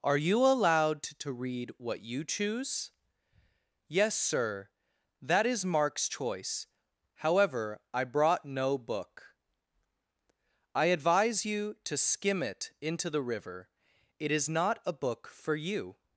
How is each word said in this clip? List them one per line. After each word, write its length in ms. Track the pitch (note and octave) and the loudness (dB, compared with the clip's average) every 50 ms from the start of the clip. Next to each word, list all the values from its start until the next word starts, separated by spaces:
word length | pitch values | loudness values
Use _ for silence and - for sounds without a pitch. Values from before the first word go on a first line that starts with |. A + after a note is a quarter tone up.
| - | 2
"Are 140 | C#3+ C#3+ | 2 2
you 260 | D3 D3+ E3+ G3+ A#3 C4 | 2 4 2 4 6 6
allowed 600 | C4 C4+ B3+ G#3 E3+ E3 D#3+ D#3 D#3 D#3 D3 - | 6 6 6 4 4 6 6 4 4 2 -2 -6
to 280 | - - _ - D3 | -12 -12 _ -8 -8
read 400 | B2+ A#2+ B2+ B2+ B2 B2 A#2+ A#2 - | -6 -4 -4 -4 -4 -4 -6 -8 -10
what 240 | _ B2 A#2 G#2 - | _ -4 -4 -4 -4
you 220 | G2 A2+ A#2+ C3+ D#3+ | -4 -6 -6 -6 -4
choose?" 680 | - - - G#3 G#3 A3 A#3+ C4+ - - - - - _ _ _ _ _ _ _ _ _ - _ _ _ _ _ _ _ _ _ | -4 -4 -2 -2 -2 -2 -4 -6 -6 -6 -8 -8 -10 _ _ _ _ _ _ _ _ _ -20 _ _ _ _ _ _ _ _ _
"Yes, 280 | _ D3 F#3 G#3 A3 G#3 | _ 0 0 2 2 0
sir. 540 | - - - D#3+ C3+ A#2+ A2 G2+ G2 G2 _ _ _ _ _ _ _ _ _ _ _ | -2 -2 0 0 0 0 0 -2 -6 -10 _ _ _ _ _ _ _ _ _ _ _
That 240 | C#3 C3 E3 G3 A3 | -4 0 0 2 2
is 180 | A#3+ B3+ G#3+ F#3 | 0 -2 -2 -2
Mark's 460 | F#3 E3+ D3+ D3 D3 - - - | 0 2 2 2 2 0 -2 -4
choice, 600 | - - - C#3 A#2+ G2 F#2+ G2 - - - - _ _ _ _ _ _ _ _ _ _ | -4 -4 -4 -4 -4 -4 -4 -6 -8 -8 -8 -10 _ _ _ _ _ _ _ _ _ _
however; 680 | - - D#3 F3 G3 G3+ E3+ C3+ A#2+ A2 G#2+ G#2+ - _ _ - | -4 0 2 4 4 4 2 0 -4 -4 -6 -8 -12 _ _ -4
I 100 | B2 C3 | -4 -4
brought 420 | B2 A#2 D3 D3+ D#3+ F3 - - | 0 2 2 4 4 2 0 -2
no 320 | C#3+ C3+ C3 C3 C3+ C#3 | -6 -4 -2 0 0 0
book." 580 | C3 A#2 A#2 A2+ G2+ - _ _ - - - _ _ _ _ _ _ _ _ _ _ _ _ _ _ _ _ _ _ _ _ _ _ _ _ _ _ _ _ _ | -2 -2 -4 -4 -4 -4 _ _ -20 -20 -20 _ _ _ _ _ _ _ _ _ _ _ _ _ _ _ _ _ _ _ _ _ _ _ _ _ _ _ _ _
"I 100 | C3+ D3+ | 2 4
advise 600 | F3 F3+ D#3 C3+ E3+ E3+ F#3+ G#3+ A#3+ A3+ F#3+ - | 4 4 4 4 4 4 6 4 2 0 -2 -2
you 300 | G#3+ G#3 G#3 G#3 G#3+ G#3+ _ _ | -2 -2 -2 -2 -4 -6 _ _
to 140 | - D3+ | -6 -4
skim 460 | C#3 - - - - - G3 G3 F#3 C#3 | -2 0 -2 -2 0 0 0 2 2 -2
it 300 | G#2+ F#2+ _ - - _ _ | -4 -4 _ -12 -14 _ _
into 300 | C#3+ D#3 E3+ D#3+ - E3+ | -6 -6 -4 -4 -4 -2
the 120 | D3 D3+ C3 | -2 -2 0
river; 460 | A#2+ A#2 G#2 - F#2 F2+ F#2 F#2 _ _ _ _ _ _ _ _ _ _ _ | 0 -4 -4 -6 -10 -12 -12 -14 _ _ _ _ _ _ _ _ _ _ _
it 120 | D#3 D3 | -2 0
is 160 | D3 D#3 C3+ | 0 0 0
not 320 | D3 D#3+ D#3+ F3 G3+ A3+ - _ | 0 0 0 2 0 0 -2 _
a 80 | F3 D#3+ | -6 -4
book 340 | - D3 B2+ A2+ _ - | -2 -2 -2 -2 _ -10
for 280 | - - - - E3 D3+ | -20 -20 -8 -2 -2 -2
you." 420 | D#3 D3+ F3+ G#3+ F3+ F#2 F2+ G2 _ _ _ _ | -2 -2 -4 -4 -4 -6 -8 -12 _ _ _ _